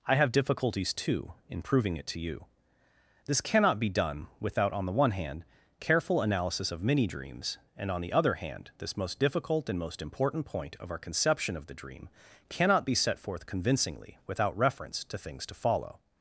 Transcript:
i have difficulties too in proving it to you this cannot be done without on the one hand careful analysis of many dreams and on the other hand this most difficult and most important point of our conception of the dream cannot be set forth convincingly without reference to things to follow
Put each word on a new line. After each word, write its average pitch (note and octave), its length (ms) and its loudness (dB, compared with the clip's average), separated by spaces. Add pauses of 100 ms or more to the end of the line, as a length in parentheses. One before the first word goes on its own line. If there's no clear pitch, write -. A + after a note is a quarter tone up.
i C3 80 6
have C#3 160 6
difficulties B2+ 640 2
too - 400 -2 (140)
in F2 140 -6
proving G#2 340 4
it D2 120 -8
to - 120 -6
you E2 260 -6 (800)
this C#3+ 160 0
cannot F#3+ 400 4
be A2 80 2
done D#2+ 380 0 (120)
without G#2 320 2
on G2 140 -2
the F#2 80 0
one B2+ 180 4
hand E2 320 -4 (380)
careful D#3+ 400 2
analysis F#2+ 500 0
of E2+ 120 -6
many C3 220 4
dreams C2 520 -6 (180)
and G2+ 160 -4
on F2 100 -2
the F2 120 -4
other C3+ 220 4
hand C2 420 -10
this - 200 -8
most F#2+ 220 -4
difficult C#3+ 500 0
and F#2+ 100 -2
most E2 220 -6
important C3+ 440 -2
point D#2 340 -8
of - 120 -10
our E2+ 80 -6
conception G#2+ 580 0
of D2 100 -8
the C#2+ 80 -12
dream C2 340 -14 (400)
cannot F#3 360 2
be C3+ 100 2
set - 240 0
forth F#2 280 -8
convincingly F#2 680 0 (100)
without F#2+ 300 0
reference - 460 0
to - 140 -8
things C#2 300 -10
to - 80 -14
follow E2+ 440 0 (220)